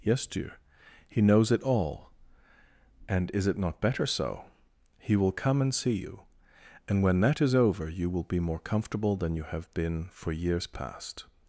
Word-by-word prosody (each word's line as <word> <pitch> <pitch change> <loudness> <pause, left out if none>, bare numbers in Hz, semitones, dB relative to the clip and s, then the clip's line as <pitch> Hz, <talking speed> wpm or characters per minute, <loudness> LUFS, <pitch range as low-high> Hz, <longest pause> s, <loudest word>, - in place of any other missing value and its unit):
"Yes, 115 +5 +1
dear; - - -7 0.5
he - - -1
knows 105 +2 +7
it 115 - +4
all; 130 -7 -1 1.0
and 90 -2 0
is 100 -1 0
it 100 - +1
not 90 -5 -3
better - - +1
so? - - -2 0.5
He 105 - +1
will 95 -1 +3
come 135 +7 +1
and 135 0 +1
see 125 -2 +1
you, 95 -3 -7 0.7
and 100 -1 +2
when 90 -1 +4
that 145 +9 +3
is 140 -3 +4
over 105 -11 +3
you 85 +1 -3
will 90 -1 -2
be 90 +1 -2
more 85 -2 -2
comfortable 105 +2 -1
than 85 -4 -3
you 80 -1 -5
have 80 +1 -9
been 85 0 -3
for 85 - -6
years 85 +2 -2
past." - - -10
95 Hz, 185 wpm, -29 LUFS, 85-110 Hz, 1.0 s, knows